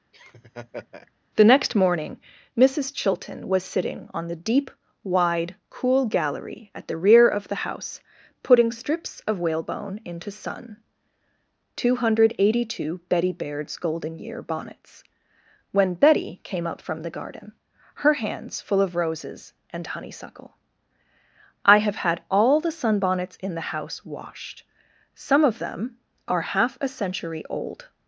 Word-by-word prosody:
The 215 - +8
next 250 +4 +7
morning 180 -6 +1 0.4
Missus 270 +3 +4
Chilton 195 -8 -3
was 190 -1 +1
sitting 185 0 -4
on 165 0 -5
the 170 - -5
deep, 240 - 0 0.3
wide, 175 -2 +1 0.2
cool 260 +1 +2
gallery 205 +3 -3
at - - -12
the - - -4
rear 230 +7 +9
of 205 -1 -2
the - - -4
house, - - -7 0.4
putting 235 -2 +6
strips 295 +8 -5
of 215 -4 -2
whalebone 170 +5 -3
into 175 +3 -8
sun 210 +2 -10 1.0
two 245 +1 +2
hundred 225 -2 +3
eighty 220 +3 +1
two 165 +4 -4
BETTY 180 +1 +2
BAIRD'S 145 -3 -7
GOLDEN 165 -1 -4
YEAR - - -9
bonnets, - - -9 0.7
when 190 -3 +2
Betty 285 - +4
came 170 -3 -4
up - - -6
from 160 - -7
the 170 - -6
garden, 210 +5 -11 0.4
her 300 +1 +4
hands 225 -2 -5
full 195 -2 0
of 190 -3 +1
roses 165 -2 -4 0.2
and - - -7
honeysuckle." - - -11 1.1
I 205 +1 +10
have 210 -1 -1
had 170 -1 -1
all 230 +10 +5
the 335 0 -2
sunbonnets 200 - -1
in 190 -3 -6
the 165 - -5
house - - -7
washed. - - -11 0.5
Some 285 +3 +3
of 235 -5 +3
them 235 +2 -6 0.3
are 175 0 -1
half 240 +7 +2
a 275 - -1
century 185 -10 -5
old. - - -7
200 Hz, 140 wpm, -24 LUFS, 175-240 Hz, 1.1 s, I